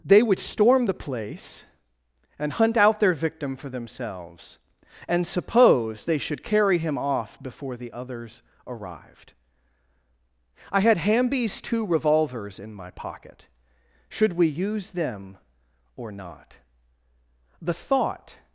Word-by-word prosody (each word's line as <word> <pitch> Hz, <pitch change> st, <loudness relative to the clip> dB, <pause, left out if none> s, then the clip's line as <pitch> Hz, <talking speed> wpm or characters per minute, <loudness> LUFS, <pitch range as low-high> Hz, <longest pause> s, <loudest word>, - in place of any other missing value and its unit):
They 205 Hz, +3 st, +8 dB
would 205 Hz, -6 st, +2 dB
storm 245 Hz, +3 st, +4 dB
the 190 Hz, -, 0 dB
place, 120 Hz, -10 st, -8 dB, 0.7 s
and 150 Hz, 0 st, -3 dB
hunt 225 Hz, +1 st, +3 dB
out 210 Hz, 0 st, +6 dB
their 205 Hz, -4 st, +5 dB
victim 160 Hz, -3 st, -4 dB
for 140 Hz, +2 st, -11 dB
themselves. 115 Hz, -9 st, -10 dB, 0.5 s
And 175 Hz, 0 st, +1 dB
suppose 130 Hz, -, +4 dB
they 165 Hz, -2 st, +1 dB
should 150 Hz, +1 st, -4 dB
carry 210 Hz, -5 st, +3 dB
him 160 Hz, -3 st, -3 dB
off 125 Hz, -7 st, -3 dB
before 130 Hz, 0 st, -8 dB
the 120 Hz, -1 st, -11 dB
others 120 Hz, -2 st, -10 dB, 0.2 s
arrived? 100 Hz, -, -13 dB, 1.4 s
I 195 Hz, -, +4 dB
had 225 Hz, 0 st, +5 dB
Hamby's 240 Hz, +3 st, +1 dB
two 230 Hz, -2 st, -2 dB
revolvers 150 Hz, -, 0 dB
in 105 Hz, +2 st, -12 dB
my 90 Hz, -3 st, -13 dB
pocket. -, -, -13 dB, 0.6 s
Should 215 Hz, -3 st, +1 dB
we 175 Hz, 0 st, +3 dB
use 195 Hz, +6 st, -3 dB
them, 100 Hz, -, -6 dB, 0.6 s
or 115 Hz, -, -8 dB
not? 95 Hz, -4 st, -15 dB, 1.0 s
The 170 Hz, +1 st, -2 dB
thought 265 Hz, +9 st, -2 dB
155 Hz, 125 wpm, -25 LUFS, -, 1.4 s, They